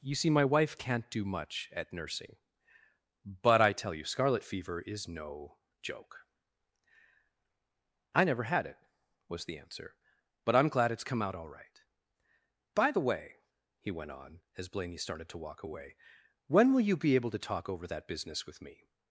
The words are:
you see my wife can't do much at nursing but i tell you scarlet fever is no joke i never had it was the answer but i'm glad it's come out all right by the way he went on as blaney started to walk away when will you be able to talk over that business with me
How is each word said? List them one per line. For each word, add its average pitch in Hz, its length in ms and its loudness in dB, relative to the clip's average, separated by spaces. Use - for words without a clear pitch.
you 139 120 -4
see 160 160 2
my 147 140 6
wife 147 340 2
can't 120 320 -4
do 107 120 -2
much 92 480 -6
at 85 220 -6
nursing - 440 -10
but 110 380 4
i 107 100 8
tell 98 220 -4
you 78 100 -6
scarlet 127 400 0
fever 87 380 -6
is 104 260 -8
no 73 500 -10
joke - 420 -12
i 170 80 6
never 123 220 2
had 123 200 0
it 69 140 -14
was 85 160 -6
the 78 140 -10
answer - 360 -16
but 113 120 4
i'm 139 140 6
glad 120 220 2
it's 113 120 -6
come 120 180 -2
out 98 140 -2
all 82 120 -10
right - 360 -18
by 233 160 6
the 190 160 2
way 82 320 0
he - 120 -4
went 78 180 -6
on 69 320 -14
as 90 120 -8
blaney 87 280 -6
started 80 320 -8
to - 80 -12
walk 78 240 -12
away 71 340 -12
when 226 260 6
will 262 80 4
you 202 160 2
be 143 160 4
able 120 160 4
to 104 100 -4
talk 92 300 -6
over 87 160 -6
that 80 220 -8
business 78 400 -8
with 73 120 -18
me - 260 -18